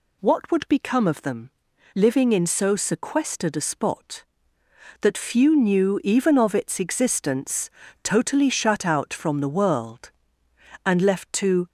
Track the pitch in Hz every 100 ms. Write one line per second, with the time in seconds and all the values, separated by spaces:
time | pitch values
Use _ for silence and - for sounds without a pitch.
0 | _ _ 196 311 - 330 - 294 - 254
1 | 190 143 143 117 117 _ _ _ _ 196
2 | 214 262 254 202 170 - 196 202 - 156
3 | - - - - 170 151 - - 202 -
4 | _ - _ _ _ _ _ _ - -
5 | 208 - - 233 285 311 214 196 190 202
6 | 196 233 330 277 220 202 - - 180 -
7 | 254 - 151 131 - - - _ - _
8 | - 208 - 277 277 - 220 208 180 151
9 | - - 160 147 139 160 202 135 113 117
10 | - _ _ _ _ _ - - 196 180
11 | 196 180 - - 196 180 175